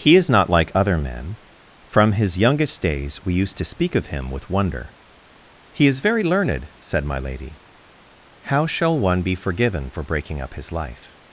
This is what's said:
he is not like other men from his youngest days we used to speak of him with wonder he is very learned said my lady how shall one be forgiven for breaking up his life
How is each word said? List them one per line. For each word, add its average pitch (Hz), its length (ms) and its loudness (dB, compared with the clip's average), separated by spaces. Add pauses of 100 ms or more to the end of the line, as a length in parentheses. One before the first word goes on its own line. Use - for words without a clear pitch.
he 151 140 8
is 185 160 4
not 101 180 4
like 85 240 4
other 95 240 2
men 69 400 -6 (480)
from 107 280 4
his 98 220 0
youngest 131 460 0
days 71 420 -4
we 90 120 0
used 95 220 0
to 92 60 -6
speak 175 300 -4
of 110 140 -2
him 65 240 -6
with 65 180 -10
wonder 85 460 -2 (760)
he - 140 4
is 135 140 2
very 220 240 0
learned 160 460 -2 (100)
said - 260 -2
my 71 140 -4
lady 65 420 -10 (840)
how 143 200 0
shall 165 340 0
one 92 220 2
be 92 140 0
forgiven 90 560 -2
for 78 160 -8
breaking 76 340 -4
up 65 140 -10
his - 180 -10
life 78 460 -10 (160)